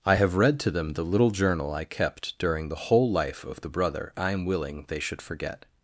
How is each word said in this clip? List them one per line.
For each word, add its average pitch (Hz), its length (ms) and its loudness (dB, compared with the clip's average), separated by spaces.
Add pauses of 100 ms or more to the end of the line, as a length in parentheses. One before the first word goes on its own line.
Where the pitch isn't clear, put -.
I 95 120 6
have 90 220 4
read 139 240 4
to - 120 0
them 78 220 -2
the 85 100 -4
little 104 260 4
journal 90 440 0
I 80 100 -4
kept - 540 -6
during 78 320 -2
the 76 60 -4
whole 117 360 4
life 76 320 -2
of - 160 -10
the 85 80 -10
brother 85 480 -2
I 92 160 -2
am 92 140 -2
willing 73 420 -4
they 78 120 -4
should - 220 -6
forget. - 440 -8 (180)